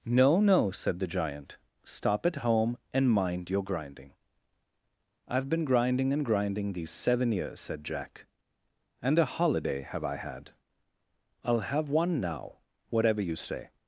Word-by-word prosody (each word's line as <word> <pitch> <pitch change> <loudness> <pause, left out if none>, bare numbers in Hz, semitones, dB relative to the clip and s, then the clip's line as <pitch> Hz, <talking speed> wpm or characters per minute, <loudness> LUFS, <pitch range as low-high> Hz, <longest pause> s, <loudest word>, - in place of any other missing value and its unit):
"No, 130 +8 +5
no," 195 - +5
said 90 -1 -2
the 95 - -1
giant, 75 -4 -5 0.3
"stop 105 +9 -1
at 175 -3 +1
home 115 -2 +1 0.2
and 135 -1 +4
mind 90 -4 0
your 100 +1 0
grinding." 70 -8 -7 1.1
"I've 130 +2 -1
been 165 0 0
grinding 130 +1 +2
and 145 0 0
grinding 100 -2 0
these 85 -3 -5
seven 125 +7 +2
years," 100 - -3
said 75 - -3
Jack, - - -7 0.8
"and 140 +7 +3
a 165 - +6
holiday 145 - 0
have 65 - -7
I - - -2
had. - - -10 0.9
I'll 120 -1 +2
have 145 +8 -2
one 160 +1 +1
now, 85 -6 -6 0.3
whatever 115 -2 +2
you 85 -4 -2
say." - - -5
115 Hz, 150 wpm, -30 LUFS, 90-135 Hz, 1.1 s, a